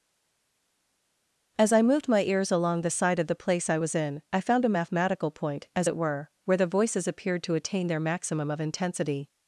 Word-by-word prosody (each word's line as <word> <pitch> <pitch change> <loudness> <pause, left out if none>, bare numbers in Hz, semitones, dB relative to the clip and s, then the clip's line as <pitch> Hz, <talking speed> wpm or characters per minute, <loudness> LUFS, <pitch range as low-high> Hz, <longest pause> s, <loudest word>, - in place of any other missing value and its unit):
As 215 0 +5
I 220 -1 +7
moved 265 +4 +3
my 210 -4 +5
ears 195 0 0
along 170 -1 +1
the 170 0 -1
side 180 +1 +2
of 170 -2 0
the 170 - -1
place 175 0 -1
I 160 -1 +2
was 160 0 -2
in, 150 -2 -3
I 190 - +1
found 240 +6 +2
a 250 - +4
mathematical 175 -2 0
point 150 -2 -6
as 180 -1 +2
it 170 - 0
were, 150 -3 -3 0.2
where 185 0 +3
the 190 - +3
voices 195 0 0
appeared 180 -1 -3
to 170 - -1
attain 175 +4 -2
their 160 -3 -1
maximum 160 -2 -2
of 150 +1 -4
intensity. 155 -3 -3
175 Hz, 205 wpm, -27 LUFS, 160-190 Hz, 0.2 s, I